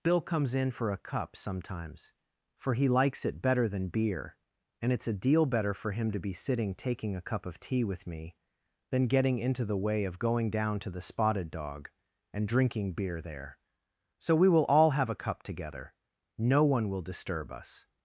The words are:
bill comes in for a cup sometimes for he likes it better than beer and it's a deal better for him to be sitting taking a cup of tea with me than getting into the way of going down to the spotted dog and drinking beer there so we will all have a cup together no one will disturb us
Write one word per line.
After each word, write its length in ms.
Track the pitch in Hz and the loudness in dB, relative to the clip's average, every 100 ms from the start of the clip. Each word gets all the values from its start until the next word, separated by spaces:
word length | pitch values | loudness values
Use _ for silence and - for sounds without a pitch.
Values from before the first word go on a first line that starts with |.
bill 180 | 170 175 | 4 2
comes 340 | 160 160 135 | 2 0 2
in 160 | 131 131 | 2 0
for 200 | - 110 | 0 -2
a 60 | 98 | -2
cup 380 | - 127 85 | -4 -6 -6
sometimes 760 | - - 95 - 90 82 73 - _ _ _ _ _ | -8 -6 -6 -4 -8 -8 -12 -20 _ _ _ _ _
for 160 | 135 | -2
he 160 | 120 139 | 2 2
likes 380 | 123 139 - 107 | 4 2 0 -4
it 160 | 78 | 0
better 260 | 127 127 113 | 0 2 2
than 220 | 95 92 | 0 -2
beer 480 | 110 110 85 80 _ _ _ _ _ | 0 0 -2 -6 _ _ _ _ _
and 120 | 120 | -2
it's 160 | 123 - | 0 -2
a 40 | |
deal 320 | 101 127 160 | 0 2 4
better 300 | 147 120 104 | 4 2 0
for 160 | 98 107 | -2 -4
him 220 | 98 113 | -2 -2
to 80 | 101 | -2
be 120 | 98 | -4
sitting 440 | 92 - 120 104 92 | -4 -2 0 0 -2
taking 400 | 127 123 107 92 | -4 -2 -2 -4
a 60 | |
cup 240 | - 107 92 | -4 -6 -6
of 120 | 82 | -10
tea 240 | - 127 | -2 0
with 240 | 107 90 - | 0 -4 -6
me 300 | 80 80 _ _ _ _ _ _ | -8 -10 _ _ _ _ _ _
than 160 | 131 123 | 0 4
getting 320 | 135 131 123 | 4 4 2
into 240 | 123 127 | 0 0
the 120 | 107 101 | 0 0
way 280 | 104 107 | 2 0
of 160 | 95 87 | 0 0
going 300 | 117 117 113 | 0 2 2
down 280 | 107 107 104 | 0 0 -2
to 100 | 104 | -4
the 120 | 87 | -6
spotted 480 | - - 110 104 82 | -6 0 0 2 -2
dog 400 | 82 73 71 73 _ _ _ _ | -6 -8 -10 -14 _ _ _ _
and 120 | 101 104 | -4 0
drinking 460 | 120 127 110 98 | 2 2 0 -4
beer 300 | 87 95 85 | -2 -4 -4
there 360 | 80 71 69 - _ _ _ _ _ _ | -6 -10 -12 -16 _ _ _ _ _ _
so 180 | - 160 | 2 6
we 140 | 190 | 6
will 160 | 165 143 | 6 6
all 240 | 147 160 | 6 6
have 180 | 143 117 | 4 0
a 80 | 107 | -2
cup 260 | 120 92 | -4 -6
together 520 | - 82 78 69 67 _ _ _ _ - | -8 -8 -8 -10 -14 _ _ _ _ -2
no 240 | 117 139 | 2 4
one 260 | 151 127 107 | 4 2 0
will 120 | 95 | -2
disturb 480 | 85 90 - 82 71 | -4 -8 -4 -4 -6
us 360 | 60 - - - _ | -12 -12 -14 -18 _